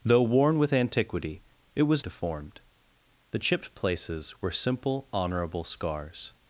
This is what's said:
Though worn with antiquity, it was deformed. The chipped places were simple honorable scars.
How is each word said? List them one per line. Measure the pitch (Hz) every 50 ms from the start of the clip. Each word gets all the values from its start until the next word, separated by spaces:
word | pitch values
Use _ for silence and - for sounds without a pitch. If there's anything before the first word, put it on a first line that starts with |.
| _
Though | 113 120 123
worn | 123 113 120 131 139 151 160
with | 156 147 143 143
antiquity, | 131 123 117 - 120 107 - - 85 76 78 78 - - _ _ _ _ _ _
it | - 151
was | 147 156 143
deformed. | - - - - - 87 80 76 73 76 _ - _ _ _ _ _ _ _ _ _ _ _ _ _ _
The | - 113
chipped | - - 180 180 - - _
places | - - 95 90 85 - - 82 80 76 - - _
were | - 92
simple | - - - 127 127 123 - 135 135 139 - _
honorable | - 98 90 90 90 90 87 82 85 85 80
scars. | - - - - 82 78 76 73 76 - - - - - _ _